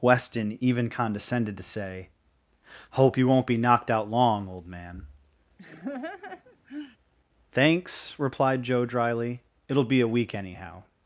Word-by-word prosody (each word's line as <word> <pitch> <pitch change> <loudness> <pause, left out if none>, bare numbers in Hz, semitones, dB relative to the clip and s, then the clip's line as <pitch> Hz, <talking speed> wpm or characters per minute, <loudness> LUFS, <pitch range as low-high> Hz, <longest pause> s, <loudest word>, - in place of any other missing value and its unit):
Weston 125 -3 +2
even 125 -2 +1
condescended 115 -2 -3
to - - -12
say: 95 -1 -8 0.8
"Hope 130 -1 +4
you 130 0 +4
won't 130 -1 +4
be 120 -2 +1
knocked 120 +1 +3
out 110 -2 0
long, 115 -4 +2
old 90 -2 -14
man." 90 +1 -15 2.5
"Thanks," 160 +7 +2
replied 135 -2 0
Joe 125 0 0
dryly. 120 0 -2 0.3
"It'll 140 0 +2
be 130 +1 +3
a 115 - +3
week 115 -1 -1
anyhow." 95 -3 -12
120 Hz, 125 wpm, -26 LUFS, 105-125 Hz, 2.5 s, Hope